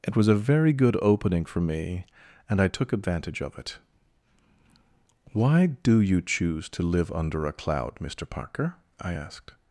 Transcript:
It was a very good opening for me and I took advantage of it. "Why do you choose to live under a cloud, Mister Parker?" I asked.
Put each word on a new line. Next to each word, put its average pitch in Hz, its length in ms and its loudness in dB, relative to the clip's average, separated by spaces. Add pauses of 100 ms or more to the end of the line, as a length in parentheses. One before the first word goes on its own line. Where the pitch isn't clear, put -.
It - 120 -6
was 107 120 4
a 107 80 6
very 147 380 2
good 131 280 2
opening 101 440 2
for - 160 -4
me 85 440 -4 (440)
and 98 120 2
I 95 60 4
took 107 280 -2
advantage 87 480 -4
of 69 180 -8
it. - 200 -14 (1500)
"Why 151 340 4
do 117 340 4
you 95 200 4
choose 82 500 -4
to - 120 -6
live 87 280 0
under 80 340 -4
a 73 80 -4
cloud, 65 480 -6
Mister - 240 -10
Parker?" - 520 -8 (240)
I 90 120 -6
asked. - 420 -12 (180)